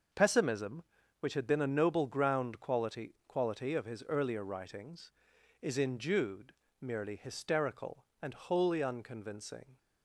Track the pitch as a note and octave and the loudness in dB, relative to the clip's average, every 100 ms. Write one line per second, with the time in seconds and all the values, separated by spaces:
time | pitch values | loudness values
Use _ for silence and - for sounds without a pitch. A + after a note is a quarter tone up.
0 | _ - G3+ B3 D#3+ G#2 G#2 D3+ - _ | _ 4 6 6 4 0 -4 -8 -14 _
1 | _ _ D3 C#3+ A#2+ D3 C#3+ C#3 E3+ E3 | _ _ -2 -2 2 2 4 4 4 4
2 | C3+ C3+ C#3 C3+ B2 G#2+ - B2 A2+ - | 0 2 4 2 -2 -6 0 0 0 -4
3 | A2+ _ - C#3 A#2+ G#2 B2+ D#3 G#2+ A2 | -12 _ -6 0 0 0 -2 -4 -4 -10
4 | - D3 C3+ A2 G2 F#2+ F#2 G2+ A#2+ E3+ | -2 0 2 -2 -4 -6 -6 -12 -12 -16
5 | - _ _ _ _ _ D#3+ B2+ C3+ B2 | -18 _ _ _ _ _ -2 0 0 0
6 | C3 G3+ A2+ G2 A#2 _ _ _ C3 A2+ | 0 0 0 -6 -16 _ _ _ -6 -4
7 | G#2 G2+ B2 - - D#3 C#3 - - - | -4 -8 -10 -10 0 2 2 -2 -10 -10
8 | _ _ C#3+ - - F3+ F3+ E3 C3+ A#2+ | _ _ -10 -10 0 4 4 2 0 -4
9 | G#2 A#2 G#2 G#2 - A#2 B2+ B2+ _ _ | -8 -10 -8 -8 -10 -12 -14 -20 _ _